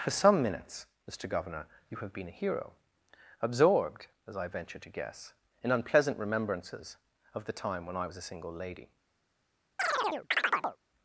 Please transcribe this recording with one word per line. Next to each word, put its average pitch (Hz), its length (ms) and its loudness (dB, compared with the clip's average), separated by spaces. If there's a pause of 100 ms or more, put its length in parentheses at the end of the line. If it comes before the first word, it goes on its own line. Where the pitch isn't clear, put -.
For 135 80 0
some 196 300 8
minutes, - 460 -4 (180)
Mister - 220 -10
Governor, 85 400 -4 (240)
you 110 60 -8
have 98 140 -8
been 95 160 -8
a 85 100 -14
hero; - 360 -4 (680)
absorbed, 120 680 4 (200)
as 98 100 -8
I 90 100 -2
venture 87 320 -8
to - 100 -16
guess, - 440 -8 (280)
in 123 120 2
unpleasant 127 440 4
remembrances 104 760 -2 (380)
of 107 100 -6
the - 80 -6
time 92 340 -4
when 90 120 -4
I 90 100 0
was 85 100 -8
a 92 60 -10
single 85 320 -8
lady. 87 380 -8 (2250)